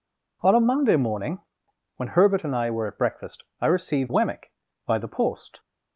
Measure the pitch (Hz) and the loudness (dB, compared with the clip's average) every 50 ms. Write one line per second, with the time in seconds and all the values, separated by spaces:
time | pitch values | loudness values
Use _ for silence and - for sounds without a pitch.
0 | _ _ _ _ _ _ _ _ - 185 208 240 233 233 262 294 294 233 180 143 | _ _ _ _ _ _ _ _ 2 4 4 4 4 2 2 2 2 2 2 2
1 | 127 113 107 101 98 123 180 - _ _ _ _ _ _ _ _ _ _ _ - | 2 0 -2 -2 -4 -6 -6 -8 _ _ _ _ _ _ _ _ _ _ _ -8
2 | 127 117 - 175 196 202 196 190 - 147 131 120 117 117 113 113 110 104 - _ | -8 0 2 4 4 4 2 0 -2 -4 -4 -2 -2 -2 -2 -2 -4 -6 -2 _
3 | 127 113 - - - 90 - - - _ _ _ 120 131 175 180 - - 147 135 | -2 -2 -2 -6 -14 -14 -14 -16 -20 _ _ _ 0 0 0 0 -2 -2 -2 -2
4 | 131 113 123 202 226 170 - _ - _ _ _ _ _ _ _ _ - 113 110 | -2 0 0 0 0 0 -4 _ -14 _ _ _ _ _ _ _ _ -2 -2 -2
5 | 110 113 - - 240 143 87 - - - - - _ _ _ _ _ _ _ | -2 -6 -4 -2 -2 -2 -2 -6 -14 -20 -20 -20 _ _ _ _ _ _ _